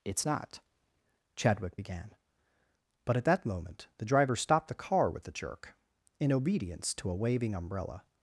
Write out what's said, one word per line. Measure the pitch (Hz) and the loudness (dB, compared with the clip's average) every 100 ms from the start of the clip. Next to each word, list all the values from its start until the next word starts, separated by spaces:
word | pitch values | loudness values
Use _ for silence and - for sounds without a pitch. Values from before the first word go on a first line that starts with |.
"It's | - - | -2 -2
not" | 151 147 - - _ _ _ _ _ _ _ | 0 -2 -4 -16 _ _ _ _ _ _ _
Chadwick | - 120 104 92 | 2 2 4 -2
began; | - 101 87 104 - _ _ _ _ _ _ _ _ | -8 -8 -10 -10 -18 _ _ _ _ _ _ _ _
but | - 123 | 0 2
at | |
that | 139 185 | 4 2
moment | 117 92 82 - - - | 2 -4 -6 -14 -20 -10
the | |
driver | 110 135 135 | 2 4 4
stopped | 117 - 156 - | 0 2 2 2
the | |
car | - - 190 110 | -10 0 2 2
with | - - | 0 -8
a | |
jerk, | - 65 - - _ _ _ _ _ | -8 -8 -10 -16 _ _ _ _ _
in | 147 | 2
obedience | 135 139 196 90 82 - | 2 2 0 -4 -6 -6
to | - 101 | -4 -2
a | |
waving | 90 117 123 117 | 0 2 2 0
umbrella. | 98 87 98 85 87 _ _ | -2 -4 -4 -6 -10 _ _